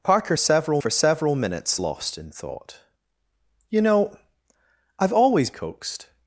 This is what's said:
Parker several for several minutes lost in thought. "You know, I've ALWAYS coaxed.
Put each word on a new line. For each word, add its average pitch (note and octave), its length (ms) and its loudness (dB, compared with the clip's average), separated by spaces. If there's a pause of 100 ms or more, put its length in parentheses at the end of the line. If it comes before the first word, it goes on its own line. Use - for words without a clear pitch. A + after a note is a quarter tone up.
Parker F#3+ 320 2
several D#3 460 0
for - 100 -4
several D#3 460 0
minutes G2 440 -4
lost E2 400 -6
in D#2+ 140 -14
thought. - 480 -14 (880)
"You G#3+ 120 2
know, G#3 360 2 (840)
I've F#3+ 120 2
ALWAYS G#3+ 380 4
coaxed. - 560 -12 (200)